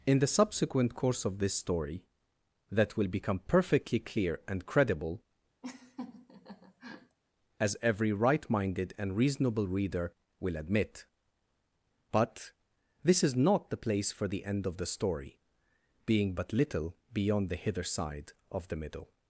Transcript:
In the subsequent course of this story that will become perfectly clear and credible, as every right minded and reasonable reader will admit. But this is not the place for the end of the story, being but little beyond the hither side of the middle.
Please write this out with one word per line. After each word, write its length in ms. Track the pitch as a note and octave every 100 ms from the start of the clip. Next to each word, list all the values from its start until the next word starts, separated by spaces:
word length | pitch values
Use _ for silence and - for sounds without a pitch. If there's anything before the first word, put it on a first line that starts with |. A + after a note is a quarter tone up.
| -
In 100 | C3+
the 100 | C3+
subsequent 680 | - D#3 - - C3 B2
course 300 | - B2+ B2
of 120 | G#2+ G2
this 160 | G2
story 500 | - - F2 D2 F2+ _ _ _ _ _ _ _
that 260 | G#2 G#2 -
will 100 | G2+
become 320 | F#2+ - F#2+
perfectly 600 | - F3+ F3+ C#3 - A#2
clear 400 | - A#2 F2 D#2 -
and 180 | F#2+
credible, 560 | - C#3+ B2+ E2 D#2+ F#2+ _ _ _ _ B3+ - - - G#3+ - - G3+ - G3 - _ A#3+ - - _ _ _ _ _
as 160 | G#2+ G2+
every 320 | A#2 G2+ A2
right 360 | G2+ A#2+ D#3 -
minded 420 | A2 F#2+ F2+ F#2 -
and 180 | G2 F#2+
reasonable 500 | C3+ C3+ C3 A2 G2
reader 460 | F#2+ G2 F2+ F2 _ _ _
will 180 | F#2 D#2
admit. 500 | D#2 G#2 F#2 - - _ _ _ _ _ _ _ _ _ _
But 400 | G#2+ A#2+ - - _ _ _ _ _
this 200 | D#3 F3+
is 120 | D#3
not 360 | B2+ D3+ G#3 -
the 100 | A2+
place 320 | A2 G2+ G2+
for 140 | - G2+
the 180 | F#2+
end 220 | G2+ G2+ G2
of 100 | F2
the 100 | F2
story, 520 | - G#2 D#2 C#2 _ _ _ _ _ _ _
being 280 | - A2 G2
but 200 | F2+ F2+
little 420 | A2 D3 E2 D#2+ - _
beyond 360 | A2 G2+ G#2 F#2
the 140 | F2
hither 220 | - F2+
side 480 | E2+ - D#2+ D2 - _ _
of 180 | G2 -
the 80 | D#2+
middle. 340 | D2+ D2 - _